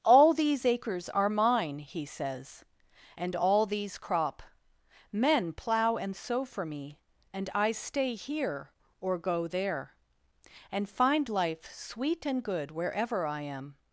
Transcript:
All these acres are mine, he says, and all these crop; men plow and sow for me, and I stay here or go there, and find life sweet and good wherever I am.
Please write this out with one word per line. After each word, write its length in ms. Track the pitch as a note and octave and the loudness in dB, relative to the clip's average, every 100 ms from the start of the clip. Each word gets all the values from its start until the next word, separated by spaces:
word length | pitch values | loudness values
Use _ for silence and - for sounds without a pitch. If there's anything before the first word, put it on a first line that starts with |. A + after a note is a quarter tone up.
All 300 | G#3+ C4 D#4 | 10 10 10
these 320 | D#4+ D4+ C#4 | 6 2 2
acres 440 | B3 A#3+ - F3+ - | 2 0 -2 -6 -2
are 200 | - G3+ | 0 2
mine, 500 | G#3+ A3 B3 D#3+ C#3+ | 4 4 4 0 -6
he 260 | D3 E3+ | -8 -8
says, 600 | D3 - C#3 C3 C3+ - - _ _ - - - | -8 -6 -6 -6 -10 -20 -20 _ _ -20 -20 -8
and 180 | F3+ | -6
all 300 | F3+ F#3 G#3 | 0 4 4
these 320 | G#3+ G#3 G3+ - | 2 -2 -4 -10
crop; 460 | - F3 D3+ - - _ _ _ _ - _ | -2 0 0 -4 -20 _ _ _ _ -20 _
men 420 | G3+ C4+ D4+ E3+ | 0 2 2 0
plow 440 | D#3 - A3+ A3+ A3+ | -6 -2 2 2 0
and 180 | G3 | -4
sow 300 | F#3+ - B3 | -8 -4 -4
for 200 | C4 - | -2 -6
me, 340 | D#3+ D3 C#3+ D3 _ _ _ | -6 -6 -10 -14 _ _ _
and 160 | G3 G3 | -8 -4
I 200 | G3+ G#3+ | 0 0
stay 420 | A3+ - C#4 C4 | -2 -4 -2 -2
here 560 | A3+ - D4+ B3 C#3 D3 _ _ _ | -2 -6 -2 -2 -4 -10 _ _ _
or 160 | F#3+ F3+ | -2 -2
go 300 | F#3 E3+ E3+ | 0 -2 0
there, 480 | F3+ G3 D3+ B2+ _ _ _ _ _ - - - | -2 -2 -2 -6 _ _ _ _ _ -20 -20 -8
and 180 | G3 G3+ | -6 -4
find 380 | - B3+ D4+ C4 | 2 2 4 0
life 440 | G3+ E3+ D#3+ - | 0 0 -2 -12
sweet 520 | - - A3 C#4 E4 | -16 -14 -6 -4 -2
and 180 | D4+ C4 | -2 -4
good 280 | A#3+ F3+ C#3+ | -2 -4 -4
wherever 560 | D#3 F3 G3 A#3 G#3 D#3 | -4 -4 -2 -2 -2 -2
I 140 | D3 | -4
am. 340 | D3 C3+ C#3+ C#3+ _ | -6 -8 -10 -16 _